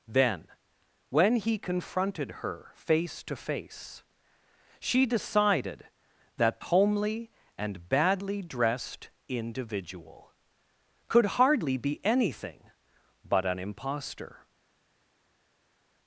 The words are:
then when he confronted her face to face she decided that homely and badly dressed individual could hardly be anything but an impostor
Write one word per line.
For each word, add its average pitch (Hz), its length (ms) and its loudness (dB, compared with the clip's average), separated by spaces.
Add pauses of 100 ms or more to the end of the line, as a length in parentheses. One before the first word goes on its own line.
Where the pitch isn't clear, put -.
then 113 400 2 (640)
when 185 260 4
he 226 220 0
confronted 180 800 -4
her 85 360 -6
face - 480 -2
to 147 120 -6
face - 680 -8 (760)
she 262 260 2
decided 208 800 0 (520)
that 113 240 2
homely 208 720 2 (280)
and 95 320 -6
badly 190 520 2
dressed 123 680 -4 (180)
individual 110 1040 -6 (720)
could 233 180 6
hardly 208 520 4
be 143 260 -2
anything 180 680 -2 (540)
but 95 220 2
an 92 140 0
impostor - 880 -8 (1600)